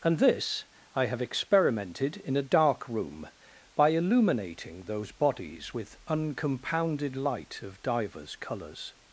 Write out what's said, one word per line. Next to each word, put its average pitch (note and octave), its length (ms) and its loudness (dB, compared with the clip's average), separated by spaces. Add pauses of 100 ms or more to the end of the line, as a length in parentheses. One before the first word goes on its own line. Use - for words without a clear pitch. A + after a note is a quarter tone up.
And E3 140 4
this F3+ 480 2 (300)
I C3 100 4
have A#2 160 -2
experimented B2+ 960 2
in C3+ 180 -4
a C#3+ 60 2
dark D3 480 4
Room, D#2+ 380 -4 (480)
by D3+ 140 6
illuminating D#3+ 920 2
those G#2 280 -4
Bodies F2+ 640 -2
with A2 340 -8
uncompounded D3+ 1080 -2
Light C3+ 460 -4
of G2 200 -14
divers G#2 540 -4
Colours. - 560 -10 (200)